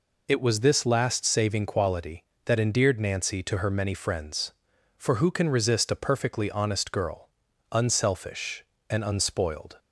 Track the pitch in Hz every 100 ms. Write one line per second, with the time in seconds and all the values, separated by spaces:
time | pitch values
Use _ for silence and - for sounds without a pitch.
0 | _ _ - 143 127 107 131 143 120 117
1 | 123 - - - 107 107 101 - 98 90
2 | 80 80 _ _ - 113 107 117 135 113
3 | 104 95 - 95 - 98 101 98 98 92
4 | - 82 76 - - _ _ _ _ _
5 | - 110 170 - 165 127 113 113 - -
6 | - 135 131 - 104 104 104 101 - 101
7 | 82 - - _ _ _ _ 113 120 -
8 | 107 92 - - - - _ _ _ 110
9 | 104 101 - - 87 76 - - _